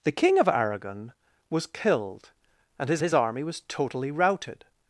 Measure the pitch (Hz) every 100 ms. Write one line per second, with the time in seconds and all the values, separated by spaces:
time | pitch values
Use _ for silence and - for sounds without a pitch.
0 | - - 349 381 214 120 110 104 101 101
1 | 113 _ _ _ _ 160 - - 220 139
2 | 98 95 - _ _ _ _ - 135 160
3 | 170 156 113 120 156 165 - - 135 127
4 | 135 147 180 196 - - - _